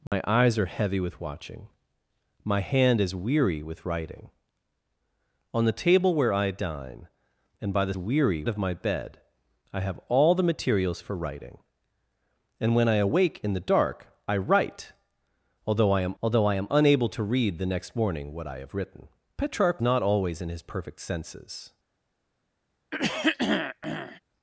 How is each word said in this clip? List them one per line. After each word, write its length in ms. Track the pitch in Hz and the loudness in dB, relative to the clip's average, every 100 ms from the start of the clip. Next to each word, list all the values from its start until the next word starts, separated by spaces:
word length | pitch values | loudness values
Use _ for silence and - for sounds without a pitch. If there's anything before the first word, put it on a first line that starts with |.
My 160 | - 98 | -4 -4
eyes 320 | - 113 123 110 | 0 4 4 4
are 80 | |
heavy 340 | 92 - 104 95 | -2 0 -2 0
with 220 | 90 - | -2 -6
watching, 480 | 80 73 - 82 101 _ _ _ _ _ _ _ | -10 -10 -12 -14 -16 _ _ _ _ _ _ _
my 180 | 107 101 | -2 -2
hand 380 | 92 135 127 113 | 2 4 4 4
is 140 | 95 | 2
weary 480 | 92 98 151 113 78 | 0 -2 2 2 0
with 240 | 78 80 | -6 -8
writing. 460 | 90 85 78 71 - _ _ _ _ _ _ _ _ _ _ _ _ | -4 -4 -6 -12 -18 _ _ _ _ _ _ _ _ _ _ _ _
On 120 | 117 | 0
the 140 | 113 - | 0 2
table 360 | 175 185 185 | 4 4 4
where 180 | 160 123 | 2 2
I 160 | 101 101 | 2 0
dine, 580 | 95 90 76 65 58 - _ _ _ _ _ | -2 -4 -4 -10 -14 -18 _ _ _ _ _
and 120 | 101 | -2
by 140 | 98 | 0
the 80 | 98 | 0
weary 480 | 95 90 147 131 80 104 | -2 -2 2 2 2 -2
of 100 | 104 | -2
my 160 | 95 | -2
bed, 460 | 87 107 85 57 - _ _ _ _ _ | -2 -2 -2 -6 -16 _ _ _ _ _
I 80 | 98 | -4
have 180 | 95 90 _ | -4 -6 _
all 260 | 123 156 | 2 4
the 160 | 180 175 | 4 0
materials 520 | 160 - 104 90 85 | 0 0 2 2 -2
for 160 | - 95 | -6 -6
writing; 400 | 78 71 60 - _ _ _ _ _ _ _ _ _ _ | -6 -8 -14 -18 _ _ _ _ _ _ _ _ _ _
and 120 | 113 | 2
when 140 | 117 117 | 4 4
I 160 | 107 | 4
awake 380 | 98 156 185 - | 2 2 2 0
in 80 | 104 | -2
the 160 | 95 92 | -2 2
dark, 480 | 185 80 - - _ | 2 2 -2 -18 _
I 120 | - 104 | -2 -2
write, 560 | 101 196 - - - _ _ _ _ _ _ _ - | 2 2 0 -8 -20 _ _ _ _ _ _ _ -2
although 240 | 107 104 | 4 4
I 120 | 98 | 4
am 120 | 92 - | 0 -2
although 220 | 113 113 104 | 0 2 4
I 120 | 98 | 2
am 120 | 98 | 2
unable 380 | 147 151 139 117 | 4 6 4 2
to 160 | - | -2
read 340 | 104 131 110 82 | -2 0 0 -2
the 80 | 92 | -2
next 300 | 92 - 117 | -2 -4 -2
morning 380 | 107 78 71 | 0 -2 -6
what 140 | 78 73 | -8 -8
I 120 | 67 | -10
have 140 | 67 | -8
written." 340 | 98 92 - - _ _ - | -6 -6 -10 -20 _ _ -8
Petrarch 420 | 294 - 180 - | -6 0 0 2
not 220 | 120 127 | 0 2
always 360 | 101 104 92 85 | 2 2 0 -4
in 80 | 85 | -6
his 140 | 85 | -8
perfect 380 | - 95 85 - | -8 -8 -8 -14
senses. 720 | - 85 82 - - - - _ _ _ _ _ _ _ _ _ _ _ _ 294 262 - 320 - 208 - 151 - - 311 - - _ _ | -6 -6 -6 -16 -16 -16 -16 _ _ _ _ _ _ _ _ _ _ _ _ -4 -4 0 -2 0 0 0 -4 -8 -8 -8 -10 -16 _ _